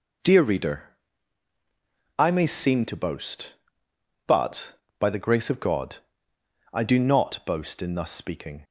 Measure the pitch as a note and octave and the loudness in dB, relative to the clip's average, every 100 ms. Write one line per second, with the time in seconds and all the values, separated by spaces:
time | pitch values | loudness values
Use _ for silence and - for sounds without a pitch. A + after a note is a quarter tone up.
0 | _ _ - F#3+ B2 F#2 D2+ C#2+ - _ | _ _ 4 6 6 0 -2 -6 -12 _
1 | _ _ _ _ _ _ _ _ _ _ | _ _ _ _ _ _ _ _ _ _
2 | _ - D#3+ F3+ E3 - C#3 B2+ A2+ F2+ | _ 0 2 2 2 2 2 2 -2 -4
3 | F2 C#2 - - - _ _ _ _ _ | -6 -6 -8 -8 -12 _ _ _ _ _
4 | _ _ - G#2+ A#1 - - _ _ _ | _ _ 2 2 2 -6 -10 _ _ _
5 | G#2 G2 A2+ A#2 - - G2 D#2 C2 - | -2 -2 0 2 2 -2 -2 -2 -4 -14
6 | _ _ _ _ _ _ _ G2 A2 B2+ | _ _ _ _ _ _ _ -6 0 2
7 | B2+ C#3 - - - E2 D2+ - F2+ F2 | 4 2 0 -6 -6 -6 -6 -8 -6 -4
8 | D#2+ - - E2 D#2+ D2 D2+ | -4 -4 -6 -10 -12 -14 -18